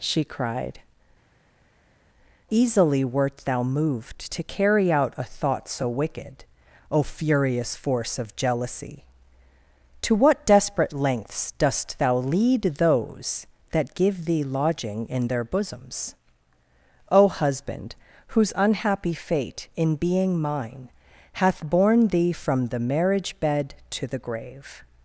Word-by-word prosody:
she 160 - +1
cried, 125 -4 -6 1.7
"easily 205 - +4
wert 140 +2 -1
thou 125 -2 -1
moved 130 -2 -3
to 170 - -4
carry 200 -1 +3
out 140 -5 +1
a - - -5
thought - - -3
so 125 - -3
wicked! 140 +1 -5 0.5
O 150 0 +3
furious 135 -7 0
force 125 -3 -3
of 110 -4 -7
jealousy, 125 - -4 1.0
to 225 - +3
what 295 +5 +5
desperate 205 -6 +5
lengths 130 -8 -2
dost - - 0
thou 125 - +2
lead 195 - +2
those 170 -4 0 0.2
that 160 +2 -1
give 185 -3 0
thee 165 -3 +1
lodging 135 -6 -2
in 125 -2 -2
their 120 -2 -1
bosoms! 130 - -5 0.9
O 195 +2 +9
husband, 140 -6 -3 0.3
whose 220 -3 +2
unhappy 200 -3 +1
fate 145 -3 -4
in 160 -1 +2
being 180 +3 +1
mine 135 -4 -5 0.4
hath 185 -4 +1
borne 210 +8 +5
thee 175 -1 +2
from 130 -6 -1
the 120 +1 -5
marriage 175 +10 0
bed 145 -2 0 0.2
to 135 - -5
the 130 +1 -6
grave!" 125 - -11
150 Hz, 120 wpm, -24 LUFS, 130-185 Hz, 1.7 s, O